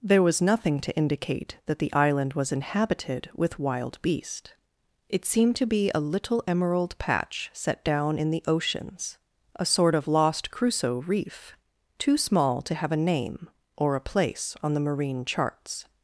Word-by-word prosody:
There 200 -2 +7
was 170 0 +4
nothing 180 -6 +3
to - - -5
indicate 150 -2 -2
that 155 - -1
the 150 - -2
island 145 -2 +3
was 140 -2 -1
inhabited 150 - -2
with 170 0 -1
wild 135 -3 -3
beast. - - -4 0.5
It 190 -1 -2
seemed 230 +1 +5
to 260 - +1
be 210 -3 +2
a 155 - +2
little 195 +10 -1
emerald 175 0 0
patch - - -2
set - - -3
down 150 0 +1
in 155 +1 0
the 165 +1 -1
oceans, 165 +3 -2 0.4
a 180 - -3
sort 170 -1 +5
of 155 -2 0
lost 155 0 +3
Crusoe 135 - 0
reef, 195 +7 -4 0.4
too 285 0 +4
small 175 - +2
to 170 - -4
have 155 0 -3
a - - +2
name 165 0 -1 0.3
or 145 -1 +1
a 135 - -1
place 190 +5 -1
on 150 -1 0
the 150 - +1
marine 140 -3 -2
charts. - - -3
155 Hz, 170 wpm, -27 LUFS, 145-185 Hz, 0.5 s, There